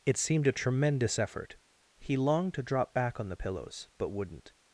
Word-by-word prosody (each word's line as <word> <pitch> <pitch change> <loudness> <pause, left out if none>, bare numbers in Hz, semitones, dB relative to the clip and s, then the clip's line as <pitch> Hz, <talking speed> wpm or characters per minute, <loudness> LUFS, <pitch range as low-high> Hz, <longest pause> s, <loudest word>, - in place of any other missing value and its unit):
It 135 - +3
seemed 155 -3 +3
a - - +8
tremendous 130 -2 +2
effort. - - -4 0.4
He 140 - -2
longed 155 +7 +2
to 140 - -3
drop 130 0 0
back 125 -1 0
on 105 -4 -5
the 90 - -8
pillows, 95 -1 -8
but - - -3
wouldn't. 100 -5 -8
130 Hz, 190 wpm, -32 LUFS, 110-145 Hz, 0.4 s, a